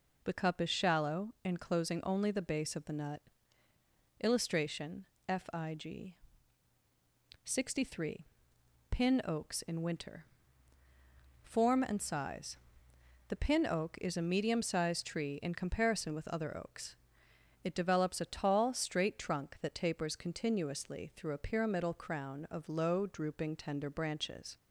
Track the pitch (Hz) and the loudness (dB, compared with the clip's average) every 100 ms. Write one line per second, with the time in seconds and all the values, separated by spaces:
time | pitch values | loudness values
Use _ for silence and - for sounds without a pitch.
0 | _ _ - - 185 - 170 - 190 160 | _ _ -4 2 2 2 -2 4 4 4
1 | 151 160 214 - 190 175 - 170 165 170 | 2 0 -4 -4 -4 -4 0 0 2 0
2 | - 190 208 202 175 156 156 165 147 151 | 0 2 2 0 0 -2 0 -4 -4 -4
3 | 147 147 _ _ _ _ _ _ _ _ | -4 -6 _ _ _ _ _ _ _ _
4 | _ _ 214 240 - 170 151 - 151 190 | _ _ 2 4 4 2 2 -2 -6 -8
5 | 190 _ - 185 - 170 160 156 160 - | -12 _ -2 -2 -2 -4 -4 -6 -8 -8
6 | 190 - - - _ _ _ _ _ _ | -10 -14 -20 -20 _ _ _ _ _ _
7 | _ _ _ - - - 262 - 269 - | _ _ _ -16 -4 -2 0 -2 -2 -2
8 | 156 - - _ _ _ _ _ _ - | -4 -4 -14 _ _ _ _ _ _ 2
9 | 254 262 - 156 - - - 165 165 165 | 4 4 2 -2 -2 -8 -4 -2 -2 -2
10 | - - - _ _ _ - - - - | -8 -14 -18 _ _ _ -20 -20 -20 -20
11 | - - - - - 226 233 254 262 208 | -20 -20 -20 -20 -2 4 6 6 2 0
12 | - 151 139 67 - - - - - - | -2 -2 -4 -6 -10 -12 -18 -20 -20 -20
13 | - - - 196 - 302 311 165 165 - | -20 -20 -8 -2 4 4 4 0 -2 -4
14 | 180 170 170 190 220 233 226 185 170 170 | -4 0 2 2 4 2 2 2 2 0
15 | - 165 143 143 175 170 180 - 226 208 | -4 -4 -2 -2 -4 -2 -2 2 2 2
16 | 160 151 - 160 156 - - - - - | -2 -4 -4 -4 -4 -6 -10 -12 -12 -14
17 | _ _ - - _ _ 180 175 175 185 | _ _ -20 -20 _ _ -4 -2 2 4
18 | 185 - 170 - 196 202 240 247 - 180 | 4 0 -6 0 4 6 4 0 0 2
19 | 196 - - 147 135 - 151 - 175 160 | 2 0 -2 -2 -2 -6 -6 0 0 0
20 | 156 - 175 - 233 214 147 143 - 147 | -4 -4 -6 -2 0 2 0 -4 -6 -8
21 | 117 - 160 143 - 220 226 185 170 165 | -10 -6 -4 -4 -2 0 2 2 0 -4
22 | - 156 135 139 160 170 156 160 165 180 | -4 -4 -4 -8 -6 -8 -2 2 4 2
23 | 202 - 156 - 160 156 - 143 143 147 | 0 -2 -4 -2 -4 -4 -4 -4 -4 -2
24 | 156 151 - - - - _ | -2 -2 -6 -8 -12 -16 _